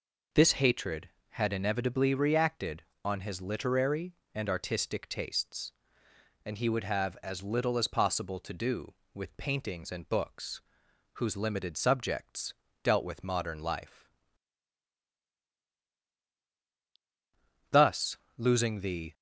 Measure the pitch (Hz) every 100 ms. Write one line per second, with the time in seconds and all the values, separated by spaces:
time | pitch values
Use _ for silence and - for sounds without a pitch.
0 | _ _ _ - 156 - 135 - 92 78
1 | - _ _ - 104 95 101 110 123 127
2 | 135 135 147 156 160 _ 87 78 - _
3 | 101 101 101 90 92 107 127 127 135 151
4 | 180 _ _ 107 104 92 - 110 - 107
5 | - - 87 - - - - _ _ _
6 | _ - _ _ 107 104 117 113 101 101
7 | 95 92 95 95 98 117 123 120 113 -
8 | 101 - 95 92 - 85 120 104 - _
9 | _ 95 98 - - 139 107 87 80 90
10 | 82 110 - - - - _ _ _ _
11 | _ - 113 98 110 101 90 78 127 135
12 | 110 71 _ - - - _ _ - 107
13 | 87 85 95 90 85 78 80 78 - -
14 | _ _ _ _ _ _ _ _ _ _
15 | _ _ _ _ _ _ _ _ _ _
16 | _ _ _ _ _ _ _ _ _ _
17 | _ _ _ _ _ _ _ 139 113 -
18 | - - _ - 120 123 117 107 95 87
19 | 80 -